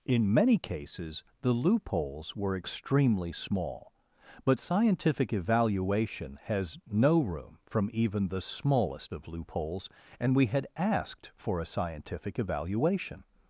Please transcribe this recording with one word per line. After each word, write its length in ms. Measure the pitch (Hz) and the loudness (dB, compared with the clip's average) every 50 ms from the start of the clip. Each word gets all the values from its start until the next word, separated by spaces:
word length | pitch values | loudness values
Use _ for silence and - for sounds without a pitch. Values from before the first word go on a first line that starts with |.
| _ | _
In 280 | - 127 117 110 98 104 | 2 2 4 4 4 4
many 240 | 151 220 262 233 | 4 6 6 4
cases 640 | - - - 87 76 71 - - - 85 80 78 - _ _ _ _ | 2 2 -4 -6 -6 -6 -10 -8 -8 -8 -8 -8 -10 _ _ _ _
the 120 | - 123 120 | 0 0 0
loopholes 840 | 120 127 175 226 220 _ - - 87 76 69 69 76 80 - - | 2 4 2 2 2 _ -2 -2 -2 -2 -2 -6 -10 -10 -10 -6
were 200 | 107 101 98 95 | -4 -2 -2 -2
extremely 800 | 92 - - - - _ - 135 143 143 127 107 95 87 85 85 | -2 -4 -8 -12 -12 _ 0 2 4 4 4 2 2 -2 -4 -6
small, 600 | - - - 107 95 85 71 64 - - - _ _ _ _ _ _ _ - - - _ | -8 -4 -2 -2 -2 -2 -4 -6 -10 -14 -20 _ _ _ _ _ _ _ -20 -20 -2 _
but 140 | 139 131 | 2 2
scientific 760 | - - - 175 202 233 226 190 - - 160 143 - 131 - 117 | 2 2 0 2 4 4 4 2 4 2 0 2 2 0 0 0
evaluation 1040 | 101 85 101 113 117 117 110 101 95 92 92 101 107 113 110 - - 78 67 69 - - | -2 2 2 2 4 4 2 2 0 2 2 2 2 0 0 -4 -10 -10 -10 -12 -14 -4
has 340 | - 110 98 92 82 - 160 _ - | -2 0 0 0 -2 -6 -14 _ -2
no 300 | 107 107 123 147 165 165 | 2 4 4 6 6 4
room 400 | 139 98 82 73 62 - - - _ | 2 0 -4 -6 -8 -12 -20 -20 _
from 240 | - - 113 98 107 | -2 0 0 0 2
even 360 | - 113 117 107 95 104 101 | 2 0 0 2 2 0 0
the 140 | 85 92 95 | 0 -2 -4
smallest 680 | - - - - - 143 143 127 104 76 67 73 - - | -4 -6 -12 -4 0 2 2 2 2 0 -4 -8 -8 -8
of 160 | - 78 - | -10 -8 -8
loopholes 640 | 82 80 82 80 - - 90 78 78 85 98 - - - - - - - _ | -8 -8 -8 -8 -6 -6 -4 -4 -4 -6 -8 -8 -12 -20 -20 -20 -20 -8 _
and 160 | - 131 127 | 0 2 4
we 100 | 135 135 | 4 4
had 200 | 101 139 139 139 - _ | 4 2 -2 -2 -4 _
asked 540 | - 175 220 202 98 - - - _ - - _ | -4 -2 0 0 -2 -2 -6 -12 _ -18 -20 _
for 240 | _ - 117 95 85 | _ -4 -2 -2 -2
a 60 | 82 | -4
scientific 720 | - - - 90 85 80 76 - - 92 85 - 101 - | -4 -4 -4 -4 -4 -6 -10 -8 -8 -8 -6 -6 -6 -4
evaluation. 880 | - 110 90 82 73 78 90 98 110 135 170 202 180 - - - - - _ _ _ _ | -4 -4 -2 -2 -4 -2 -2 -2 0 2 0 0 -2 -4 -8 -12 -16 -16 _ _ _ _